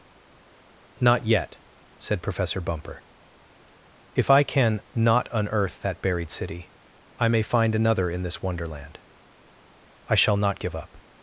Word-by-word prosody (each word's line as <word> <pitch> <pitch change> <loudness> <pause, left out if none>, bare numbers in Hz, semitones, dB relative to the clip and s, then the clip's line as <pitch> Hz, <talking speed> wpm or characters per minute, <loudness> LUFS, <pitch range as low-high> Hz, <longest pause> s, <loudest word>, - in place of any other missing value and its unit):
"Not 120 -1 +4
yet," 110 -4 +1 0.4
said - - 0
Professor 95 - -1
Bumper. 85 -2 -7 1.1
"If - - 0
I 140 +1 +8
can 115 -8 +1
not 115 +1 +3
unearth 105 -4 -2
that - - -4
buried 85 -3 -2
city 85 +1 -2 0.5
I 115 - +3
may 115 -1 +3
find 115 0 +1
another 110 -5 +2
in 90 +1 -5
this 90 0 -1
wonderland. 80 -5 -7 1.1
I - - +2
shall 100 - +5
not 100 -1 -1
give - - -5
up." - - -11
105 Hz, 135 wpm, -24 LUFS, 90-115 Hz, 1.1 s, I